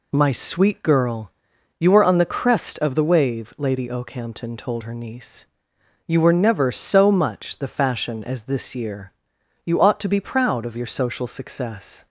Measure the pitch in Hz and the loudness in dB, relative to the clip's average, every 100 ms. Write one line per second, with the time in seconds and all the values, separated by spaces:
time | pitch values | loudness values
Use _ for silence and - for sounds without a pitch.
0 | _ 143 143 123 - 170 202 - - 139 | _ 2 2 0 -4 2 2 2 2 2
1 | 123 117 107 _ _ _ _ _ 170 202 | 2 -4 -10 _ _ _ _ _ 4 6
2 | 185 180 170 - 247 240 - - 151 131 | 6 2 0 0 0 0 -2 -2 -2 0
3 | 151 175 135 117 110 - 143 131 120 123 | 2 2 2 -4 -10 -6 -2 -2 -4 -6
4 | 120 127 117 110 117 117 - 117 110 117 | -6 -8 -8 -8 -10 -8 -6 -6 -6 -8
5 | 117 120 - - - _ _ _ _ _ | -10 -12 -16 -18 -20 _ _ _ _ _
6 | - 165 165 175 208 185 127 - - 196 | 0 4 6 6 2 2 0 0 2 4
7 | 202 196 139 101 - - 135 - 135 123 | 6 4 0 -4 -12 -8 -6 0 0 0
8 | - 113 107 127 117 135 - 127 110 101 | -4 -6 -6 -8 -4 -4 -4 -6 -6 -8
9 | 98 _ _ _ _ _ - 165 196 - | -14 _ _ _ _ _ -2 4 4 4
10 | 190 196 - 262 254 127 113 113 120 - | 0 -2 0 0 0 0 -4 -6 -6 -2
11 | 123 - 123 - - - 120 104 - - | -2 -2 -6 -6 -10 -6 -6 -8 -12 -16
12 | _ | _